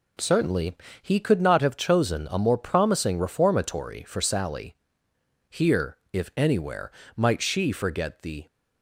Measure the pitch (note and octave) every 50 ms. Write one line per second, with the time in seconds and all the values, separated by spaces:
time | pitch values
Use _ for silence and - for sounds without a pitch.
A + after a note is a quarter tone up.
0 | _ _ _ - - - E3 A3 - - F#2 F2+ E2 E2+ F2 - - - - -
1 | _ - F#3+ G#3 G3+ - G#3+ F3+ F3+ F3+ F3+ D#3 C#3+ C#3 B2 - - - F3 F3+
2 | D3+ F2+ D#2+ D2+ D2+ - F2+ F#2+ G#2 A2+ B2 A#2+ - - - F3 G3+ G#3+ G3 -
3 | - G#2+ F2+ F2 F2+ F2+ - - E3 G3 G3 A2+ E2+ - - - B1+ A#1+ G#1+ -
4 | - - - G2 - - - G2 F#2+ E2 D2 A#1+ A1 - _ _ _ _ _ _
5 | _ _ _ _ _ _ _ _ _ _ - - D#3+ E3+ C3+ F2 D2 B1 - _
6 | _ _ - F#2+ E2+ - _ A#2+ C#3 D#3+ C#3 F2+ D2+ C#2+ A#1 G1+ G1+ - _ -
7 | - - _ - A2+ A#2 A2+ - - - - F#3 G3 C#3+ G2 - - F#2 D2+ E2
8 | D#2+ D2+ - _ - E2+ D2+ D2+ D#2 _ _ _ _ _ _ _